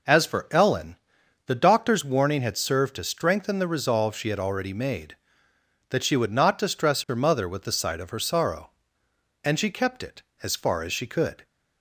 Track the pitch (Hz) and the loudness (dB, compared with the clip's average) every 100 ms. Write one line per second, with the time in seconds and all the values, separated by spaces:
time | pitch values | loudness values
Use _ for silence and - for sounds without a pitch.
0 | - 156 156 95 - 156 202 98 80 87 | 6 4 4 -4 0 4 4 2 -6 -18
1 | _ _ _ _ - 123 175 220 - 208 | _ _ _ _ -6 4 6 6 4 0
2 | 139 131 139 147 120 101 - 135 135 - | 2 2 2 2 -2 -4 0 0 0 -4
3 | - - 165 202 202 196 180 160 127 113 | -8 -2 0 0 -2 -4 -2 -2 0 2
4 | 107 - 113 98 95 98 95 95 135 98 | 0 -2 -4 -2 -2 -4 -6 -4 -4 -4
5 | 76 - _ _ _ _ _ _ _ 131 | -10 -20 _ _ _ _ _ _ _ -4
6 | - 135 110 113 165 202 196 - 156 139 | 0 0 0 4 2 2 -4 0 0 0
7 | - 120 147 135 92 92 - - 90 82 | -4 0 2 2 -2 -6 -4 -4 -4 -6
8 | 87 110 - 170 143 78 - _ _ _ | -8 -6 -2 0 0 -4 -14 _ _ _
9 | _ _ _ _ 147 151 214 - 247 - | _ _ _ _ -2 0 -2 -2 -4 -4
10 | - - _ _ 101 - 120 85 85 - | -16 -16 _ _ -8 -4 -2 -2 -4 -6
11 | 120 - 120 - _ _ _ _ | -4 -2 -4 -6 _ _ _ _